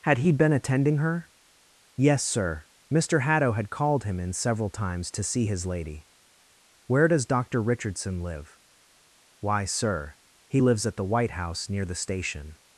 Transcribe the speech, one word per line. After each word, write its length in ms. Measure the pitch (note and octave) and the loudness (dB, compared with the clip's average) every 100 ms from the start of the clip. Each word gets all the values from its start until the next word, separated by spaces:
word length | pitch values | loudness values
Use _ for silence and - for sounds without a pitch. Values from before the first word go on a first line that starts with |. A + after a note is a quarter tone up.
"Had 180 | - C3+ | 2 4
he 120 | E3 | 4
been 220 | C#3+ D#3 | 6 4
attending 440 | C#3+ - C3 C#3 D3+ | 4 2 2 2 2
her?" 340 | D#3+ E3+ - _ _ _ _ _ _ | 0 -2 -8 _ _ _ _ _ _
"Yes, 280 | - C#3 C#3 | 2 4 4
sir. 420 | - A#2 F2+ D#2 - _ _ | 0 -2 -2 -4 -10 _ _
Mister 300 | D#3 - D#3+ | 0 2 0
Haddo 320 | C3+ D#3 C3+ | 2 2 2
had 180 | A2 G#2+ | 0 -4
called 340 | - D3 C#3+ | -2 0 0
him 160 | G#2 F2+ | -2 -4
in 140 | F2+ | -4
several 360 | F#2 B2 A2 G#2 | -2 -2 0 -2
times 420 | - G2 F2 F2 | -4 -4 -4 -6
to 120 | - | -6
see 220 | G2+ B2 | -4 -2
his 220 | G#2+ F#2+ F#2 | -2 -2 -4
lady." 420 | F2+ D#2 D2+ - _ _ _ _ _ _ _ - | -6 -8 -12 -18 _ _ _ _ _ _ _ 0
"Where 200 | C3 D#3+ | 4 4
does 200 | E3 A#2+ | 4 2
Doctor 360 | B2+ B2 B2 | -2 0 0
Richardson 600 | A2 A#2+ G#2+ F#2 G2 F2+ | 0 0 -2 -6 -6 -6
live?" 360 | F2 D#2 D2 - _ _ _ _ _ _ _ _ | -6 -8 -12 -20 _ _ _ _ _ _ _ _
"Why, 260 | G#2 G#2 G2 | -2 -2 -2
sir, 500 | - A2+ F2 D2 - _ _ _ | -2 0 -2 -6 -16 _ _ _
he 120 | C3+ | 4
lives 280 | B2+ A2 G#2+ | 4 4 0
at 100 | - | -4
the 140 | F#2+ | -2
white 220 | A#2 A#2 | 0 0
house 360 | F2 F2 E2+ - | -4 -6 -8 -4
near 160 | G2+ | -4
the 120 | F#2 F2 | -4 -6
station." 600 | - F#2+ F2+ D2+ D2 D#2+ _ | -4 -4 -4 -8 -12 -18 _